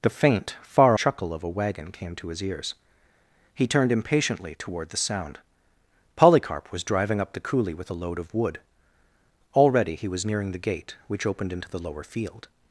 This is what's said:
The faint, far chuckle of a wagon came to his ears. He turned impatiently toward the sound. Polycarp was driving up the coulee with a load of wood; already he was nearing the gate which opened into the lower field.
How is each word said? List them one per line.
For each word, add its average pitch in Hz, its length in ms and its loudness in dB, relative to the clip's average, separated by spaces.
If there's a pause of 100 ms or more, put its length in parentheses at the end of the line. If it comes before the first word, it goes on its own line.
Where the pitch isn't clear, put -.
The 143 60 2
faint, 127 540 2
far 127 340 6
chuckle 92 400 -2
of 82 80 -10
a 87 60 -6
wagon 90 440 -6
came 87 240 -10
to 87 120 -12
his 85 140 -8
ears. 92 320 -8 (800)
He 127 120 0
turned 127 260 2
impatiently 98 600 -2
toward 85 340 -10
the - 80 -12
sound. 90 420 -6 (760)
Polycarp 151 580 6
was 87 100 -8
driving 104 380 0
up - 120 -4
the - 80 -8
coulee 101 340 0
with 90 160 -12
a 90 40 -4
load 87 240 -6
of 85 140 -10
wood; 107 280 -2 (920)
already 127 400 6
he 101 140 -6
was 90 160 -4
nearing 101 280 -2
the 90 60 -8
gate 87 380 -6 (120)
which 101 180 -4
opened 95 260 -4
into 90 160 -8
the 92 100 -8
lower 76 240 -8
field. - 460 -10 (220)